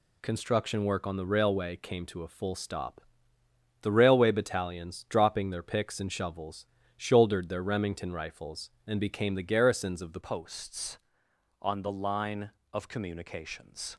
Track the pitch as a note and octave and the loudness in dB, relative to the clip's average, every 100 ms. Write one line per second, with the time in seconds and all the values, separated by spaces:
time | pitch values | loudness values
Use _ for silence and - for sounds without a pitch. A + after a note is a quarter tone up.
0 | _ _ - A2 - A2+ - G#2+ G2+ G2 | _ _ -6 -4 2 0 2 -2 0 0
1 | G2+ F#2+ F#2 G#2 G#2+ G2 F2 F2 - F2+ | -2 -4 0 4 4 2 -4 -8 -8 -8
2 | F2 F2+ D#2+ - G2 F#2 - E2 B1 - | -8 -10 -12 -8 -6 -6 -8 -6 -8 -10
3 | _ _ _ _ _ _ _ _ A2 G#2 | _ _ _ _ _ _ _ _ 2 8
4 | B2+ C3 A2+ G#2+ G2+ F#2 F2+ F2 E2+ - | 8 10 6 4 -2 -4 -4 -8 -10 -12
5 | - A2+ G#2+ G#2+ G2 F2+ - G#2+ G#2 - | 0 4 4 4 -2 -4 -4 -4 -4 -6
6 | G2 - F2+ E2 D#2 - - _ _ _ | -6 -4 -6 -6 -12 -14 -20 _ _ _
7 | - B2 A2+ G2+ E2+ F2+ F#2 G#2 G#2 G2 | 6 8 8 4 -2 -4 0 0 0 -2
8 | F2+ F2 D#2+ - D2+ D#2+ - _ - G#2+ | -6 -6 -8 -8 -12 -12 -16 _ -6 -2
9 | G2+ - G#2 F#2+ F2+ A2 B2+ A#2 G2 F2 | -2 -2 -2 -2 0 4 4 4 -4 -6
10 | F2 F2 - G2+ E2 - - - - - | -8 -12 -8 -8 -8 -14 -14 -10 -12 -12
11 | _ _ _ _ _ _ G2 G2 G2 G2 | _ _ _ _ _ _ -4 -2 -4 -2
12 | G2+ G2+ G#2+ G#2 G#2 _ _ G#2+ - B2+ | -2 0 -2 -4 -8 _ _ -8 -6 -8
13 | F#2 E2+ E2+ F2 D#2 - - - - | -6 -8 -10 -10 -10 -14 -16 -14 -12